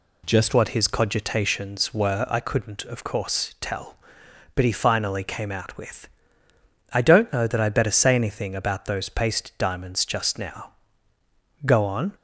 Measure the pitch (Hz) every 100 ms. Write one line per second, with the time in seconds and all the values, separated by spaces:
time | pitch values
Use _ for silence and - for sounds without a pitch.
0 | _ _ - 110 110 123 110 117 - -
1 | 110 104 - 110 101 - 98 101 - 110
2 | 101 98 123 117 - 127 107 101 - 110
3 | - 120 95 - - - - - - -
4 | - - - - - - 123 107 123 113
5 | 104 98 95 - 104 98 90 - - -
6 | - _ _ _ _ _ _ _ _ 127
7 | 127 180 233 127 113 113 107 107 107 -
8 | 131 123 110 - 101 95 101 98 - 98
9 | - - 117 - - _ 98 92 92 92
10 | - 98 - - 90 - - _ _ _
11 | _ _ _ _ _ _ 135 117 101 98
12 | 185 -